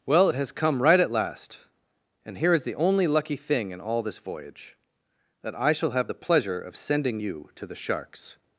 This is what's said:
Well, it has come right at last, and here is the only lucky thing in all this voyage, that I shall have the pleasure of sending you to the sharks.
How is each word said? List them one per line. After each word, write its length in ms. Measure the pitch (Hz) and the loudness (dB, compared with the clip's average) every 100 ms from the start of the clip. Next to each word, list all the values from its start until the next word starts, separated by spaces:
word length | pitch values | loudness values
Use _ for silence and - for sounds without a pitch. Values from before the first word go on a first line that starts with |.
Well, 240 | - 160 190 | 4 4 4
it 80 | |
has 180 | 131 139 | 2 -4
come 280 | - 160 131 | 0 0 4
right 180 | 135 180 | 4 6
at 120 | 143 | 4
last, 480 | 113 92 73 - - _ _ _ _ _ _ | 0 -2 -6 -18 -20 _ _ _ _ _ _
and 120 | 117 95 | -14 -2
here 160 | 165 | 2
is 100 | 165 | 2
the 120 | 127 | 0
only 320 | 107 175 196 175 | 0 2 4 4
lucky 280 | 151 147 | 2 0
thing 360 | 143 - 139 98 | -8 0 0 0
in 100 | 90 | -6
all 200 | 95 117 | -2 -2
this 180 | 107 - | -2 -6
voyage, 580 | 95 82 71 - - _ _ _ _ _ _ _ | -8 -8 -10 -16 -20 _ _ _ _ _ _ _
that 120 | 110 | -10
I 180 | 90 131 | 0 0
shall 180 | 156 147 | 2 0
have 180 | 123 107 | 0 -2
the 80 | |
pleasure 460 | 104 - 165 98 90 | -6 2 2 2 -6
of 160 | 87 - | -8 -14
sending 420 | - 147 135 110 | -2 0 0 -2
you 340 | 104 78 73 | -4 -6 -10
to 100 | - | -14
the 120 | 92 87 | -12 -10
sharks. 600 | - 87 67 - - - _ | -4 -4 -6 -18 -20 -20 _